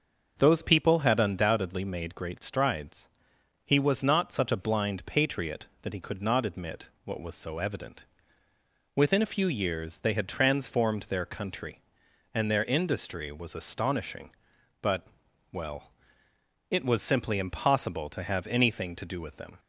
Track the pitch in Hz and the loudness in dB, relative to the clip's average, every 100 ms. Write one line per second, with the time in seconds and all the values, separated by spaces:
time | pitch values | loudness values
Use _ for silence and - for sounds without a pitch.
0 | _ _ _ - 143 165 - 160 160 165 | _ _ _ 4 6 6 4 4 6 4
1 | 139 110 104 95 107 110 92 92 98 87 | 4 4 2 2 2 2 0 -2 -4 -4
2 | 82 - 87 - - 131 135 82 73 - | -6 -6 -8 -6 -6 0 0 0 -8 -14
3 | - _ _ _ _ _ - 143 139 135 | -20 _ _ _ _ _ 2 4 4 2
4 | 135 156 - - 127 104 110 110 104 98 | 2 2 0 -2 0 0 0 0 0 -4
5 | - 147 151 - 82 - - _ - 98 | -2 0 0 -2 -6 -6 -12 _ -8 -8
6 | - 98 104 123 113 92 85 - - _ | -8 -4 0 0 0 -6 -8 -10 -14 _
7 | - - 82 - - 80 98 104 - - | -10 -8 -6 -6 -6 -4 -4 -6 -12 -16
8 | - _ _ _ _ _ _ _ _ - | -20 _ _ _ _ _ _ _ _ 2
9 | 147 196 220 - 190 117 90 82 80 - | 4 4 2 0 0 2 0 0 -4 -2
10 | 113 107 95 - 131 139 135 127 113 107 | 0 0 -2 2 2 2 0 2 2 0
11 | - 92 87 - 101 - 80 - _ _ | -2 -4 -4 -6 -8 -8 -12 -14 _ _
12 | _ _ _ 113 107 107 107 139 180 127 | _ _ _ -2 2 2 2 0 0 -2
13 | - 85 73 76 85 85 - - 117 135 | -4 -8 -8 -8 -10 -4 -4 0 0 -2
14 | - - - _ _ _ _ _ 107 92 | -6 -12 -16 _ _ _ _ _ 0 0
15 | _ _ _ _ _ 92 78 73 - _ | _ _ _ _ _ -8 -6 -8 -14 _
16 | _ _ _ _ _ _ _ 185 127 113 | _ _ _ _ _ _ _ -4 2 2
17 | - 131 - 101 92 - 143 135 - 82 | 4 2 2 -2 -2 0 4 4 0 -4
18 | 76 - 90 95 90 120 120 - 92 85 | -6 -8 -2 -2 0 2 2 2 -8 -6
19 | 87 90 78 - 85 82 | -8 -8 -8 -12 -16 -16